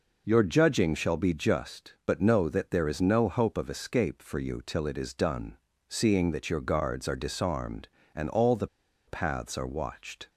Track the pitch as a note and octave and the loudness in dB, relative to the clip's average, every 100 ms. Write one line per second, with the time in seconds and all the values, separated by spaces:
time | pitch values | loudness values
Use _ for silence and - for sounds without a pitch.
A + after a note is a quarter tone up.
0 | _ _ - A2+ F#2+ D3 D#3+ B2+ E2+ D2+ | _ _ 2 4 4 4 4 4 2 2
1 | F2 E2 F2+ D#2 A2+ D2+ - - - _ | 0 0 0 0 0 0 -2 -18 -20 _
2 | - - G2+ A2+ D#2+ F#2+ - F2+ D2+ D2 | -2 2 4 4 2 -2 0 0 0 2
3 | F2+ A2+ A2 - A2 F2 C2 C2+ - B2+ | 4 4 2 2 0 -2 -6 -8 -2 0
4 | F2+ - - D#2 C2 A#1+ - F2 D2+ C2 | 0 -4 -8 -6 -4 -6 -4 -4 -4 -4
5 | C2 - F2 B1+ A1+ - _ _ _ - | -8 -2 -2 -2 -8 -14 _ _ _ 0
6 | A2+ G2 F2 D2 - D#2+ C#2 D#2 C#2 C2 | 4 4 4 0 -4 -4 0 0 0 -4
7 | C#2 C2+ C#2 - F#2+ C#2+ A#1 A1 - _ | -4 -4 -6 -2 -2 -2 -6 -8 -12 _
8 | _ - D2+ A2 A#2+ A2+ G2+ _ _ _ | _ -8 -2 2 4 2 -2 _ _ _
9 | _ - E2+ C2 A#1 - B1+ D2 B1+ - | _ -4 -4 -4 -6 -8 -6 -6 -6 -8
10 | - - - | -16 -16 -18